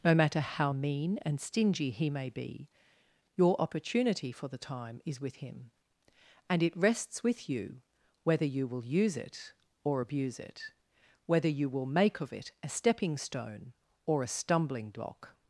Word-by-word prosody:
No 165 -1 +8
matter 155 0 +5
how 145 -1 +1
mean 145 +8 -1
and 145 -3 -2
stingy 180 - +2
he 155 +4 -1
may 135 -2 -4
be, - - -9 0.7
your 180 0 +6
opportunity 160 - 0
for 140 +2 -9
the 130 -1 -10
time 120 -5 -9
is 145 -5 -6
with 135 -1 -6
him, 130 -3 -13 0.8
and 175 -2 +3
it 170 +2 +2
rests 215 +5 +2
with 235 -6 0
you 130 -1 -5 0.4
whether 160 -1 +4
you 135 -2 -1
will 125 -1 -6
use 190 - +2
it 440 -2 -10 0.3
or 140 -3 +1
abuse 130 -1 -3
it, - - -13 0.6
whether 165 -1 +4
you 145 -2 0
will 130 0 -3
make 180 +8 +4
of 140 -6 -6
it - - -10
a - - -5
stepping 200 - +2
stone 125 -2 -8 0.3
or 150 -4 +3
a 125 - -3
stumbling 140 -10 0
block. - - -12
145 Hz, 165 wpm, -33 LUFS, 130-170 Hz, 0.8 s, No